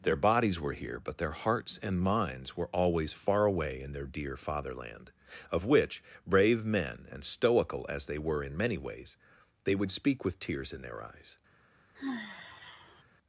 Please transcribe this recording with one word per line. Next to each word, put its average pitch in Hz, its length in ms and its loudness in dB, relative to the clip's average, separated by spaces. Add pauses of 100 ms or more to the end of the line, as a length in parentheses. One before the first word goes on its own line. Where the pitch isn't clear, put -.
Their 82 120 4
bodies 104 440 4
were 73 140 -2
here, 58 260 -8
but - 200 -10
their 80 120 -2
hearts - 460 -2
and 95 240 -2
minds 90 560 0
were 87 140 -4
always 85 420 2
far 104 320 2
away 76 340 0
in 69 120 -8
their 69 160 -6
dear 69 280 -6
fatherland, 64 760 -6 (400)
of 82 140 0
which, 107 380 4 (220)
brave 110 400 6
men 78 460 0
and 69 120 -12
stoical 110 640 2
as 71 200 -6
they 76 100 -4
were 76 260 0
in 69 140 -8
many 101 220 0
ways, 64 380 -10 (460)
they 98 120 2
would 98 160 0
speak - 340 0
with 92 140 -2
tears 69 340 -4
in 65 80 -10
their 57 220 -10
eyes. - 340 -16 (1900)